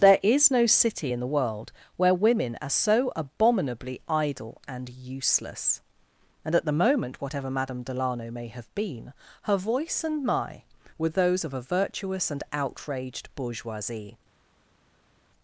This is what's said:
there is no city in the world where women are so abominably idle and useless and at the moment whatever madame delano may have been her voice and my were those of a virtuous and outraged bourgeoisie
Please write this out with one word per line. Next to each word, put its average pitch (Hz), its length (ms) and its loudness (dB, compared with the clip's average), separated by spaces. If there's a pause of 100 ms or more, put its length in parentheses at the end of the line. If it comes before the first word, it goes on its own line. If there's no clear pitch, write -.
there 196 220 10
is 262 260 4
no 247 160 4
city 214 480 0
in 120 80 0
the 123 80 -2
world 120 460 -2 (240)
where 185 180 6
women 180 460 2
are 139 80 -6
so 233 480 2
abominably 143 880 0
idle 147 580 -2
and 127 240 -8
useless 127 920 -4 (640)
and 160 100 0
at 165 80 4
the 160 80 0
moment 165 480 2
whatever 135 320 -4
madame 131 320 -4
delano 123 480 -2
may 120 160 -8
have 117 280 -12
been 143 360 -6 (320)
her 202 140 2
voice 240 480 -2
and 311 200 -2
my 147 380 -2 (340)
were 160 120 0
those 180 340 2
of 135 100 -6
a 147 80 -4
virtuous 190 680 -2
and 139 220 -4
outraged 135 840 -6
bourgeoisie 110 840 -6 (1200)